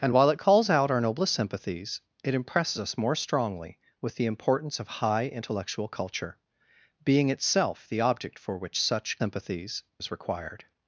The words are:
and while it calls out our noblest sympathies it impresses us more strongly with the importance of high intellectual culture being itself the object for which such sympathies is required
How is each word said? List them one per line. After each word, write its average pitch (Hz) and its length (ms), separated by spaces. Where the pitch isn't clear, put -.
and 131 120
while 135 180
it 151 80
calls 214 320
out 139 200
our 127 100
noblest 117 340
sympathies 101 680
it 131 100
impresses 131 460
us - 180
more 117 160
strongly 101 640
with 123 160
the 123 80
importance 131 560
of 117 80
high 113 400
intellectual 110 600
culture 92 500
being 139 240
itself 135 580
the 110 140
object 120 380
for 98 180
which 90 240
such - 400
sympathies 95 680
is - 160
required 87 520